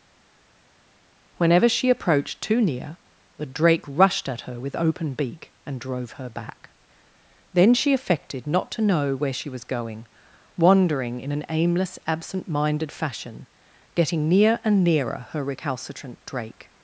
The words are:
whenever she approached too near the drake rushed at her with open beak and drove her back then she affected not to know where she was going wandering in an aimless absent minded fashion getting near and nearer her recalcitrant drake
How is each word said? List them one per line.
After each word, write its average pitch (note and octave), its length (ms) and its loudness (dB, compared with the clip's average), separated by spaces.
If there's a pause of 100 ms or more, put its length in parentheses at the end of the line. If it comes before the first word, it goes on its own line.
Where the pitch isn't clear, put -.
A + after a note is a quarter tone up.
(1400)
whenever F3+ 300 4
she B3+ 220 2
approached D#3+ 520 0
too A#3 200 0
near D3+ 340 -2 (420)
the D3+ 80 -6
drake D#3+ 420 2
rushed D#3 420 2
at A#2+ 120 -6
her A#2+ 200 -8
with C#3 140 -6
open D#3+ 400 0
beak C#3+ 360 -6 (160)
and C3+ 140 -6
drove B2+ 320 -6
her B2+ 160 -10
back A2 400 -12 (840)
then F#3+ 200 6
she C#4 200 2
affected D3+ 520 -2
not D3+ 280 -2
to A3 100 -4
know E3 320 2
where C3+ 180 -2
she - 160 -8
was B2+ 160 -8
going A#2 420 -6 (500)
wandering D#3+ 600 4
in C#3 120 -6
an D3 180 -2
aimless E3+ 580 0
absent E3 400 -6
minded D3+ 440 0
fashion B2 560 -8 (480)
getting D#3+ 340 0
near G#3 340 4
and G3+ 220 2
nearer C#3+ 460 0
her D3+ 120 -4
recalcitrant C3+ 840 -8
drake A2+ 440 -10 (120)